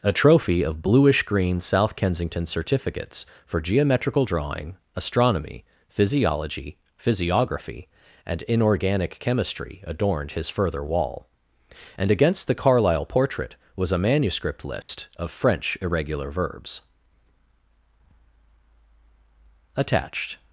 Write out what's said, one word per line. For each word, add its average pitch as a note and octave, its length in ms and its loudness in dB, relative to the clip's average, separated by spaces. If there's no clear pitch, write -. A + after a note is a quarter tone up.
A G2+ 100 2
trophy G2 500 6
of D#2 180 -2
bluish C3+ 400 6
green F#2 380 0
South G2 360 2
Kensington E2+ 520 -2
certificates - 760 -4
for E2+ 160 -2
geometrical B2+ 640 2
drawing, D#2+ 520 -6
astronomy, F#2 680 0
physiology, D#2 920 0
physiography, F2 920 -2
and - 180 -4
inorganic G2+ 760 2
chemistry - 680 -4
adorned D#2 460 -2
his - 180 -6
further D#2 340 -2
wall. D2+ 440 -4
And G2 140 0
against C3+ 360 2
the - 80 0
Carlyle G#2 520 2
portrait - 500 -2
was F#2 160 -2
a F2+ 60 2
manuscript G2+ 680 0
list - 540 -8
of E2 140 -6
French - 500 0
irregular D2+ 500 -4
verbs. D2+ 500 -6
Attached - 640 -2